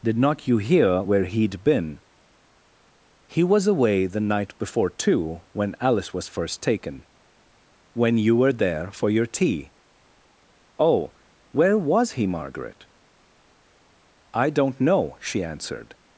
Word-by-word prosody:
Did 115 -1 0
not 145 +4 +1
you 120 -2 +4
hear 100 - +3
where 100 -1 +1
he'd 100 -1 -2
been? 80 - +1 1.3
He 165 - 0
was 200 +2 +3
away 110 - +3
the 105 +4 -5
night 105 -1 -2
before, - - -1
too, 80 +2 -1
when 105 -1 -3
Alice - - 0
was - - -6
first - - -6
taken; - - -3 0.9
when 115 -1 +2
you 115 +1 +4
were 130 +2 +4
there 90 -5 -2
for 105 - -1
your 115 +2 +2
tea. - - -2 1.1
Oh! - - +3 0.4
where 200 +3 +4
was 220 +6 +2
he, 110 -6 -1
Margaret?" 85 -4 -8 1.5
"I 125 +7 +1
don't 135 -3 0
know," 130 - +2
she - - -4
answered. 80 -3 -9
110 Hz, 135 wpm, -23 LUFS, 95-135 Hz, 1.5 s, you